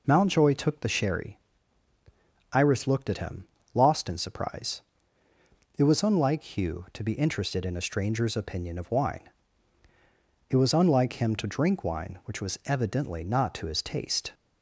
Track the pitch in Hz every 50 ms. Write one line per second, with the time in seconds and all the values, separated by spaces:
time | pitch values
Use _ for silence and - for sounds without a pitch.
0 | _ - 139 170 202 190 - 165 151 147 135 - - 160 - _ - 98 - -
1 | 110 98 87 87 - - - _ _ _ _ _ _ _ _ _ _ _ _ _
2 | _ - _ _ _ _ _ _ _ _ - 131 143 147 135 - - 131 135 127
3 | - - 95 - 92 85 87 92 92 _ _ _ _ _ _ 113 127 147 156 -
4 | - - 87 85 - - - - - - - - - - - - _ _ _ _
5 | _ _ _ _ _ _ _ _ _ _ _ _ _ _ _ - 139 147 156 -
6 | - 214 208 180 143 131 156 151 - - - 104 95 82 80 85 95 - _ -
7 | 104 107 107 - 147 156 - - 98 - - 117 92 92 87 87 87 - - 107
8 | 98 104 113 113 120 113 - 110 101 - - 90 87 85 85 90 85 - 117 131
9 | 143 92 - - - - _ _ _ _ _ _ _ _ _ _ _ _ _ _
10 | _ _ _ _ _ _ _ _ _ _ - 127 135 127 - 160 180 175 143 127
11 | 127 120 - - 120 113 110 104 - 104 - - 143 185 196 - - 87 82 80
12 | 80 - 90 - _ - 104 - 101 92 - - _ - 139 131 120 98 - 127
13 | 151 - 87 82 82 92 110 135 131 - - - - 80 76 - - - - 151
14 | - - - - - - - _ _ _ _ _